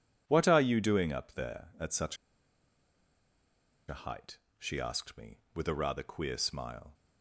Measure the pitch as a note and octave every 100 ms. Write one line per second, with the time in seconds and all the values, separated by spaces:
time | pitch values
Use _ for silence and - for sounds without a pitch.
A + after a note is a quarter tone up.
0 | _ _ _ D3+ F3 D#3+ C3 A2+ G#2 G2+
1 | E2 C2+ - - B1 A1+ - - D#2+ -
2 | D#2 - _ _ _ _ _ _ _ _
3 | _ _ _ _ _ _ _ _ - C#2
4 | - A1+ - - _ _ - C#2 B1 -
5 | - - A1 - _ - D#2+ D2+ C#2+ C2+
6 | - - D2 B1 - C#2 A#1+ A#1 - _
7 | _ _